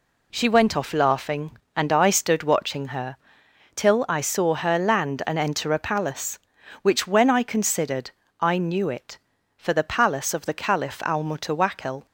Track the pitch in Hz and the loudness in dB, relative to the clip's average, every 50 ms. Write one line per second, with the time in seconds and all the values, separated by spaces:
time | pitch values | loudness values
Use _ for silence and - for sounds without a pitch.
0 | _ _ _ _ _ _ - - 233 240 208 233 226 214 - 151 135 - - 151 | _ _ _ _ _ _ -6 -2 0 4 6 6 4 4 2 -2 -4 -2 0 2
1 | 143 135 135 135 - - 151 147 151 156 - - _ _ _ 165 156 147 156 151 | 4 4 2 0 -2 -6 -6 -6 -6 -10 -14 -20 _ _ _ -2 0 2 4 4
2 | 175 196 196 - - - 160 156 - 147 151 - - - - 143 139 131 139 131 | 4 4 2 2 2 2 0 0 2 2 2 2 2 -4 -8 -8 -8 -6 -6 -8
3 | 127 127 135 _ _ _ _ _ _ _ _ _ _ _ _ - - 208 208 233 | -8 -8 -10 _ _ _ _ _ _ _ _ _ _ _ _ 2 4 4 4 4
4 | - - 170 151 139 - - 202 180 165 160 151 160 170 170 170 185 208 226 202 | 0 -2 -2 -2 -2 -2 0 0 2 2 0 0 0 0 0 2 2 2 2 0
5 | 156 143 139 131 - - 160 160 156 151 147 - - 151 151 151 - - 208 208 | 0 -2 -4 -4 -4 -4 -2 -2 -2 -2 -2 -4 -2 -2 -2 -2 -2 -2 -4 -2
6 | 190 143 139 - - - - - _ _ _ _ - - - - _ 196 180 - | -2 -4 -6 -6 -8 -10 -10 -12 _ _ _ _ -20 -20 -20 0 _ 0 2 2
7 | - 185 190 214 240 269 247 247 240 - - 220 202 - - - 160 139 135 131 | -2 2 4 4 6 6 4 2 0 0 -2 -2 0 0 0 -2 -2 -2 -2 -4
8 | 127 - _ _ _ _ _ _ 165 170 180 180 180 170 175 196 202 156 123 123 | -6 -8 _ _ _ _ _ _ 0 2 2 2 0 0 0 -2 -2 -2 -4 -6
9 | _ - - _ _ _ _ _ _ _ _ _ - - 160 156 151 - - - | _ -18 -20 _ _ _ _ _ _ _ _ _ -2 0 0 0 0 0 2 2
10 | 240 208 143 139 - - - 160 - - 160 - - - 202 165 139 139 - - | 2 2 2 -2 -4 -4 -6 -4 -4 -6 -6 -4 0 0 0 0 0 -6 -6 -6
11 | - - 165 156 156 156 151 147 - - 151 151 185 196 - - - 131 131 139 | -4 -2 -2 -2 -2 -4 -4 -6 -4 -6 0 0 0 0 -2 -6 -8 -8 -8 -8
12 | - _ | -12 _